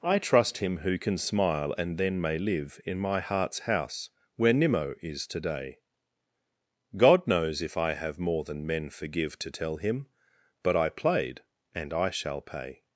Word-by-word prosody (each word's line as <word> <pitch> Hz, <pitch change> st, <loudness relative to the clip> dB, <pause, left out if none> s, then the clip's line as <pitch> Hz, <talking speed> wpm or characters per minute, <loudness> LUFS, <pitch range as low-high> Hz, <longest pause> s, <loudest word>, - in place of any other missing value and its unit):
I 180 Hz, +4 st, +4 dB
trust 125 Hz, -11 st, +4 dB
him 95 Hz, -2 st, -2 dB
who 90 Hz, +2 st, -1 dB
can 95 Hz, +1 st, -1 dB
smile 85 Hz, -6 st, +1 dB
and 85 Hz, -1 st, -3 dB
then 95 Hz, -1 st, 0 dB
may 80 Hz, -2 st, 0 dB
live 80 Hz, -7 st, -3 dB
In 90 Hz, -, -4 dB
my 95 Hz, 0 st, 0 dB
heart's 95 Hz, 0 st, -2 dB
house, -, -, -2 dB, 0.3 s
where 115 Hz, 0 st, +5 dB
Nimmo 140 Hz, -2 st, +2 dB
is 75 Hz, -4 st, -6 dB
today. 65 Hz, -1 st, -5 dB, 1.2 s
God 175 Hz, -, +8 dB
knows 80 Hz, -4 st, +1 dB
if -, -, -6 dB
I 80 Hz, -1 st, +1 dB
have 75 Hz, 0 st, -6 dB
more 85 Hz, -3 st, -1 dB
than 75 Hz, +1 st, -8 dB
men 80 Hz, -2 st, -3 dB
forgive 75 Hz, +1 st, -5 dB
To -, -, -5 dB
tell 80 Hz, -1 st, -5 dB
him; 115 Hz, -, -3 dB, 0.6 s
but -, -, +3 dB
I -, -, +3 dB
played, -, -, 0 dB, 0.3 s
and -, -, -6 dB
I -, -, +1 dB
shall -, -, -4 dB
pay. 65 Hz, +1 st, -11 dB
85 Hz, 170 wpm, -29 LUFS, 80-100 Hz, 1.2 s, God